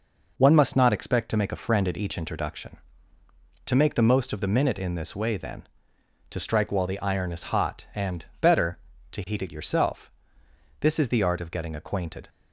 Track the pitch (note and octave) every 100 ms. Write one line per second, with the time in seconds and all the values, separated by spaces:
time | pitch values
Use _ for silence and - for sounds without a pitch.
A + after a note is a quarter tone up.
0 | _ _ _ _ C3+ D#3+ C#3 C3+ B2+ G#2
1 | - B2 - G#2+ G2 - - G#2+ F#2 F2
2 | G2+ - D#2+ D#2 D#2 - - - - -
3 | _ _ _ _ _ _ - B2+ D3 -
4 | A2+ C3 - G2 G2 A2+ C#3+ G2 F#2 F2
5 | D#2+ G2 A2+ G#2 B1 G#1 - _ _ _
6 | _ _ _ - - A2 G#2 G2 F#2 G2
7 | G2 G2 F2+ E2 - G#2+ E2+ - - G#2+
8 | G2 F2 - - E3 D3 E2+ F2 - -
9 | - - F#2+ G#2 F2+ F#2 - E3 A2 -
10 | - _ _ _ _ _ _ _ D#3 D#3
11 | C3 A#2+ F#2 F2 E2 F2+ E2 D2+ - G2
12 | E2+ - - _ _